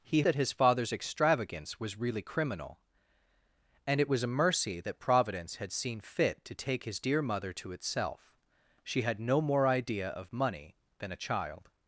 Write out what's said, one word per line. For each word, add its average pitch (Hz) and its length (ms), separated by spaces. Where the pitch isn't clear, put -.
He 156 180
that 151 140
his 139 160
father's 123 400
extravagance 117 880
was 104 200
really 113 220
criminal, 90 580
and 143 120
it 143 80
was 127 160
a 120 40
mercy 127 520
that 101 200
Providence 107 560
had 101 160
seen 117 280
fit - 440
to - 100
take - 300
his 104 160
dear 147 220
mother 101 320
to - 180
itself: - 600
she - 180
had 110 180
no 127 220
more 139 240
idea 123 440
of 95 220
money 95 440
than 98 120
a 87 100
child. 87 480